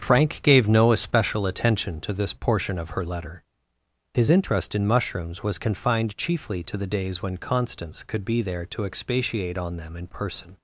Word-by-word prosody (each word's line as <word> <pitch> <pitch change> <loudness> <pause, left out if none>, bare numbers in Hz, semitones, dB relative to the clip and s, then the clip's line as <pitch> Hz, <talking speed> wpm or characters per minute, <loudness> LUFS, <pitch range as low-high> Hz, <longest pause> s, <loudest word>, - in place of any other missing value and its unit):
Frank 140 +4 +3
gave 130 -6 +7
no 110 +2 +6
especial 110 -2 +2
attention 95 -4 0
to - - -4
this 100 0 -1
portion 100 -5 -1
of 80 -1 -7
her 95 +3 -4
letter. 85 -1 -8 0.7
His 120 +4 +4
interest 185 - +3
in 100 -1 0
mushrooms 95 -5 -1
was 105 -1 +1
confined 115 0 -1
chiefly 115 - -2
to 105 - -6
the 100 - -4
days 95 -2 -3
when 95 -1 -4
Constance 115 -7 -3
could 110 -3 -6
be 115 +4 0
there 90 -5 -4
to 100 +3 -5
expatiate 100 -3 -2
on 85 -1 -5
them 80 0 -11
in 90 +1 -10
person. 90 -1 -5
100 Hz, 180 wpm, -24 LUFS, 90-115 Hz, 0.7 s, gave